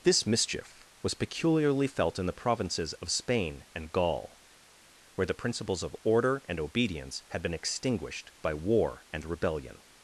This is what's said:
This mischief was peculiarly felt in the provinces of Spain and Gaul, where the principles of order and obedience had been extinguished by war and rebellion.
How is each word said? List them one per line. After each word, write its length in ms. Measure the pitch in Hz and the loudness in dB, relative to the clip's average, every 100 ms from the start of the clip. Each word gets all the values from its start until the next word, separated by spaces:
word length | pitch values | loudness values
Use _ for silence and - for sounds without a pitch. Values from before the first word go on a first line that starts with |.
This 220 | 180 185 | 6 4
mischief 580 | 107 117 - - - - - - | 4 2 2 -4 -8 -20 -20 -6
was 100 | 95 | -4
peculiarly 720 | - 110 - 165 160 147 135 | -2 -4 0 2 4 4 2
felt 320 | 139 - 82 - | 0 2 0 2
in 80 | |
the 80 | 92 | -4
provinces 600 | - 120 113 92 - 80 | -2 -2 0 0 -2 -4
of 180 | - - | -6 -4
Spain 540 | - - 120 82 69 - | -4 0 0 0 -6 -12
and 160 | 82 78 | -12 -2
Gaul, 480 | 95 87 65 - - - - - - - - - - | 2 2 0 -6 -16 -20 -20 -20 -20 -20 -20 -12 -2
where 100 | 92 | -2
the 80 | |
principles 500 | - 120 - 104 95 | 0 -2 -4 -4 -4
of 120 | 78 73 | -4 -2
order 400 | 113 113 127 135 - | 4 4 4 0 -2
and 100 | 85 | -4
obedience 680 | 76 113 120 76 67 - - | -2 0 0 -2 -8 -12 -8
had 100 | 90 | -4
been 120 | 82 | -4
extinguished 760 | 82 - - 135 113 - - - - | -4 -4 -2 -2 -2 -4 -10 -14 -6
by 120 | 82 | -4
war 500 | 76 90 113 76 - - | -2 2 4 4 -2 -10
and 140 | 78 78 | -8 -6
rebellion. 560 | 85 92 78 62 50 - - | -2 0 -2 -6 -16 -20 -20